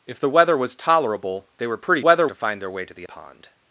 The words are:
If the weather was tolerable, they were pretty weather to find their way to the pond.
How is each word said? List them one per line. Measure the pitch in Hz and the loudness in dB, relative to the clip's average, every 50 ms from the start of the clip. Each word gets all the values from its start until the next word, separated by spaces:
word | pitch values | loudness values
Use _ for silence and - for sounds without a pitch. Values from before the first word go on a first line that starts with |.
| _ | _
If | - 120 - | -16 -8 -4
the | - 139 | -4 2
weather | 135 165 170 170 165 | 4 4 4 4 2
was | 135 127 117 - | 0 -2 -4 -6
tolerable, | - - 165 165 165 143 113 107 101 98 95 95 98 _ _ _ | -6 0 2 2 2 2 0 -4 -4 -4 -8 -8 -8 _ _ _
they | _ 120 | _ -6
were | 117 113 | -6 -6
pretty | 104 - - 180 147 | -6 -2 0 0 2
weather | 123 165 170 165 170 | 4 4 4 4 2
to | 139 - | -2 -2
find | _ 120 107 104 98 | _ -6 -6 -6 -6
their | 98 95 | -10 -10
way | 92 95 92 | -8 -10 -10
to | 87 87 | -12 -14
the | 87 | -18
pond. | 87 - - 80 80 69 67 _ - _ _ _ _ _ | -18 -18 -18 -20 -20 -20 -20 _ -20 _ _ _ _ _